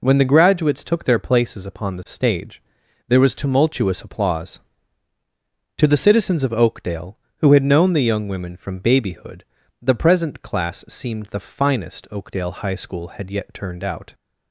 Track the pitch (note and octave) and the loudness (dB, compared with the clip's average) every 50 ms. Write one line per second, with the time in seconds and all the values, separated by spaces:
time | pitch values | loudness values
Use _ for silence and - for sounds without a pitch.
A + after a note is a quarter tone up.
0 | - B2+ C3+ C#3 C3+ B2+ C#3 D#3 E3+ F#3+ G3 F3 D#3+ D3 C#3 - - - F3+ E3 | 4 4 4 4 4 4 6 6 6 4 4 2 0 -2 -2 -2 -4 -4 -4 -2
1 | - - A#2+ G#2+ - - B2+ A#2+ A#2+ - - G2+ F2+ G2 _ - A2 G2 F#2+ F2+ | 0 0 0 0 0 0 0 0 0 -2 -6 -12 -12 -12 _ -6 -6 -6 -6 -6
2 | F2+ - - - - A#2+ G2 F2 F#2 G#2+ - _ _ _ _ _ _ _ _ _ | -10 -12 -8 -2 -2 0 0 -2 -6 -12 -18 _ _ _ _ _ _ _ _ _
3 | _ _ B2 C3 C3 C3 - - - C#3 C3 C3 D#3 D#3 - - A#2 F#2+ F#2 - | _ _ 4 4 4 4 2 -2 -4 0 2 2 0 0 0 -2 -2 -2 -2 -4
4 | - - - - G#2 F#2 E2+ D#2+ E2 - - - _ _ _ _ _ _ _ _ | -8 -14 -4 -2 -2 0 0 -2 -6 -12 -16 -20 _ _ _ _ _ _ _ _
5 | _ _ _ _ _ _ _ _ _ _ _ _ _ _ _ - D#3 C#3+ D3 C#3+ | _ _ _ _ _ _ _ _ _ _ _ _ _ _ _ 0 2 4 4 4
6 | - G3+ G#3 A3+ - - F3+ D3+ C3 A#2+ A2+ A2 A#2+ A2+ _ - - F#2 E2+ D#2+ | 4 4 4 4 2 0 -2 -2 -2 -2 2 2 2 0 _ -4 -8 -8 -6 -6
7 | E2+ F#2 G2+ _ _ _ _ _ - C#3+ C#3+ C#3+ C3+ C#3 C#3 D3+ F3+ F#3+ F3 D3+ | -8 -12 -16 _ _ _ _ _ 4 6 6 6 6 4 4 4 4 4 2 2
8 | B2+ A#2 A2 G#2+ G#2+ G2+ G2 F#2 F2+ F2 F2+ - _ G2 F#2+ F#2 - A#2 B2+ C3+ | 2 2 0 0 -2 -4 -4 -6 -6 -8 -10 -10 _ -8 -8 -2 2 2 2 2
9 | A2+ F#2+ E2 - - - - F2+ _ _ _ _ _ _ _ _ - B2+ B2 - | 2 -2 -8 -8 -14 -16 -16 -16 _ _ _ _ _ _ _ _ -2 -2 0 2
10 | - D#3+ F#3 F3 E3 D3+ - - - - - F#2+ F2 F2 F2 - - - - - | 4 4 4 4 0 -6 -8 -12 -10 -6 -4 -2 -2 -4 -6 -8 -12 -12 -12 -8
11 | - B2 A2+ G#2+ G#2 _ - G2+ - - _ - C#3 C#3+ C#3 A2+ E2+ - - - | -6 -6 -6 -6 -8 _ -8 -8 -8 -10 _ -2 0 0 0 -2 -4 -8 -12 -16
12 | - _ G#2 G#2 - - - F#2+ F2+ F2 F2+ - - G2 F#2+ F2+ - - - F2 | -16 _ -10 -10 -10 -6 -6 -4 -4 -4 -6 -6 -6 -6 -4 -6 -6 -8 -8 -8
13 | E2+ F2 - - F#2+ F#2 G2 G2+ - _ _ - G#2 F#2 F2+ F2 G2 F#2+ E2+ - | -8 -10 -10 -10 -10 -6 -6 -6 -6 _ _ -10 -8 -8 -8 -6 -6 -6 -6 -8
14 | - - _ _ _ _ _ _ _ _ | -12 -18 _ _ _ _ _ _ _ _